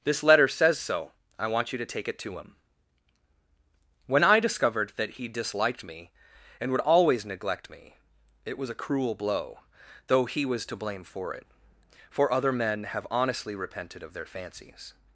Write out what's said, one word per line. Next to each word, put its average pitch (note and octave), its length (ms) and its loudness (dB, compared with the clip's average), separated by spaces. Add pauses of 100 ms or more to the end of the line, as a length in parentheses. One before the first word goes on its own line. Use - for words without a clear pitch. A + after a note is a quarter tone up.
This C#3+ 200 -2
letter D3+ 240 8
says D#3+ 320 2
so; E2+ 320 -6 (260)
I G#2+ 100 -4
want A#2 240 -2
you B2+ 60 -6
to A#2 80 -6
take A2 220 -8
it A#2 120 -6
to F#2+ 200 -8
him. - 160 -18 (1500)
When C#3 160 6
I G3+ 160 6
discovered A2+ 560 0
that G#2+ 160 -2
he B2 160 -10
disliked A2+ 560 -2
me, E2 280 -14 (480)
and B2+ 120 -4
would B2+ 100 0
always D3+ 440 4
neglect F#2+ 440 -6
me, D#2 260 -20 (500)
it A#2+ 120 -6
was C3 120 -6
a A#2 60 -8
cruel C3 400 0
blow, F#2+ 440 -2 (480)
though C3 180 4
he C#3+ 200 -2
was A#2+ 220 -2
to A#2+ 80 -8
blame G2+ 280 -6
for F2+ 300 -8
it, - 120 -12 (640)
for - 220 2
other C3 200 2
men A2 340 -2
have G#2 260 -6
honestly A#2+ 440 0
repented F2+ 480 -8
of D#2+ 100 -14
their E2+ 120 -10
fancies. - 680 -14 (220)